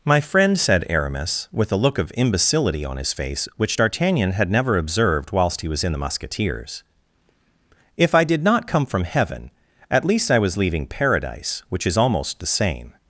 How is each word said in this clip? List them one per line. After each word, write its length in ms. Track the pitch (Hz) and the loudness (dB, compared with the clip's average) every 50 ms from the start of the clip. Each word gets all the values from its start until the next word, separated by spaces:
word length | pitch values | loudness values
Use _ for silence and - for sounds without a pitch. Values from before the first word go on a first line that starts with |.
| _ | _
"My 160 | 147 147 147 | 4 2 2
friend," 400 | 143 - - 190 196 196 196 185 | 2 2 2 4 4 4 4 2
said 260 | - - 98 87 82 - | 2 2 2 2 2 0
Aramis, 580 | 82 78 71 71 69 69 73 - - - - _ | 0 0 0 -2 -4 -4 -4 -4 -6 -8 -8 _
with 200 | - 110 107 - | -2 -2 -2 0
a 40 | 101 | 0
look 240 | 95 117 139 135 - | 2 2 2 0 0
of 120 | 85 - - | -4 -4 -2
imbecility 680 | 117 127 123 98 90 - - 151 160 143 95 76 76 73 | -2 0 0 0 0 0 0 0 0 0 0 -2 -2 -6
on 140 | 67 65 | -6 -8
his 160 | 67 65 - - | -6 -6 -6 -6
face 340 | - 69 65 69 - - - _ | -6 -6 -6 -6 -8 -8 -10 _
which 200 | - 107 - - | -4 -2 -2 2
D'Artagnan 560 | - 113 110 - - 170 190 185 143 98 92 | 0 0 0 2 0 0 0 2 2 2 0
had 180 | 92 104 101 87 | 2 0 0 2
never 280 | 101 117 131 131 107 | 2 0 2 2 0
observed 560 | 90 80 78 82 113 117 98 80 73 67 - | 0 0 -2 0 2 2 2 2 0 -2 -2
whilst 280 | - 95 90 85 - - | 0 2 2 2 0 -4
he 80 | - 80 | -6 -4
was 140 | 78 73 | -4 -2
in 100 | - 90 | -2 -2
the 80 | 78 71 | -2 -2
musketeers, 880 | 71 71 - - - - - - 107 92 62 55 - - - - _ _ _ _ _ _ _ _ _ _ _ _ _ _ _ _ _ _ _ _ _ _ _ | -4 -6 -6 -8 -8 -8 -4 -4 -2 -2 -2 -6 -10 -14 -16 -16 _ _ _ _ _ _ _ _ _ _ _ _ _ _ _ _ _ _ _ _ _ _ _
"if 180 | - 170 170 - | 0 2 4 6
I 100 | 165 165 | 4 4
did 180 | 151 170 151 151 | 4 2 2 4
not 240 | 202 233 233 - - | 2 2 2 0 0
come 160 | - 156 139 | 0 0 0
from 200 | - - 95 90 | 2 0 -2 -2
Heaven, 480 | 82 - 147 113 82 - 60 60 - _ _ _ _ _ _ - _ | 0 0 0 0 0 -2 -12 -12 -18 _ _ _ _ _ _ -6 _
at 140 | 127 131 - | 0 0 2
least 260 | 165 220 226 - - | 2 0 0 2 4
I 80 | 131 117 | 4 4
was 200 | 104 95 85 101 | 4 2 2 2
leaving 280 | 98 90 82 78 69 | 0 0 0 -2 -4
Paradise, 760 | 65 - - 139 135 110 76 69 65 57 57 80 - - - _ _ | -6 -4 -2 0 2 2 0 0 -4 -10 -10 -10 -10 -10 -10 _ _
which 160 | 92 90 - | -6 -2 -2
is 100 | 98 82 | 0 2
almost 440 | 110 117 131 107 76 67 - - _ | 2 2 2 2 0 -2 -6 -10 _
the 60 | 90 | -6
same." 460 | - - - 113 92 71 60 60 60 - _ _ | -6 -2 0 0 -2 -2 -4 -10 -18 -20 _ _